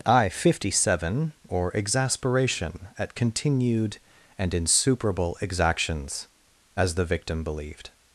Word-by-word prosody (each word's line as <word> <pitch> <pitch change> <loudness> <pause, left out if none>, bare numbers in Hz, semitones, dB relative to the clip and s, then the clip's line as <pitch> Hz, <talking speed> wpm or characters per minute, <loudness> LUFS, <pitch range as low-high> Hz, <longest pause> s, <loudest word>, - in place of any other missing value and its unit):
I 120 -6 +6
fifty 100 - +2
seven 100 - +1
or 90 -1 -2
exasperation 130 +3 0
at - - -6
continued 120 -3 0 0.4
and 90 -2 -2
insuperable 90 +1 +3
exactions, 85 -6 -1 0.5
as 90 -2 +1
the 90 -2 0
victim 85 -1 -3
believed. 75 -1 -9
95 Hz, 105 wpm, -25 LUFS, 85-125 Hz, 0.5 s, I